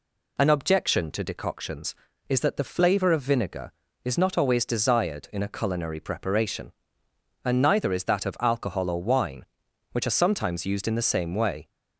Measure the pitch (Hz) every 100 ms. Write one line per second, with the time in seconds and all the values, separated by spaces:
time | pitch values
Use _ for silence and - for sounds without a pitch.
0 | _ _ _ - 143 147 - 196 - -
1 | 80 - 92 90 98 - - 73 76 -
2 | _ _ _ 135 143 - 135 - 180 196
3 | 185 160 127 135 92 71 62 _ _ _
4 | 127 123 185 180 135 123 - 113 127 120
5 | 90 76 - 104 101 - 107 90 82 78
6 | - 87 95 104 110 - 64 _ _ _
7 | _ _ _ _ 127 123 143 202 101 92
8 | - 101 101 - 120 117 98 95 90 87
9 | 95 131 87 65 - _ _ _ _ 123
10 | - - 180 208 92 85 98 101 113 113
11 | 113 98 85 95 110 76 - _ _